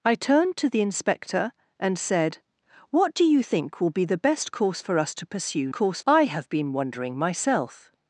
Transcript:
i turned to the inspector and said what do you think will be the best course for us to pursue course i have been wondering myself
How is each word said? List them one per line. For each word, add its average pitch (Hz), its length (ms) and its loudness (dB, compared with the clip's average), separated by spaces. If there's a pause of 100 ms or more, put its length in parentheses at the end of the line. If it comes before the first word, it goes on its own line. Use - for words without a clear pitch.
i 226 120 4
turned 330 420 2
to 294 120 0
the 226 120 0
inspector 202 680 -2 (280)
and 190 200 -2
said 165 400 0 (500)
what 320 240 2
do - 100 2
you 294 200 6
think 160 400 -2
will 170 100 2
be 185 140 0
the 175 120 0
best - 360 -2
course 190 280 -2
for 180 160 -2
us 156 180 0
to - 120 -12
pursue 139 460 -6
course 190 340 -2
i 302 180 6
have 156 260 -6
been 143 240 -2
wondering 127 420 -4
myself 175 760 -2 (160)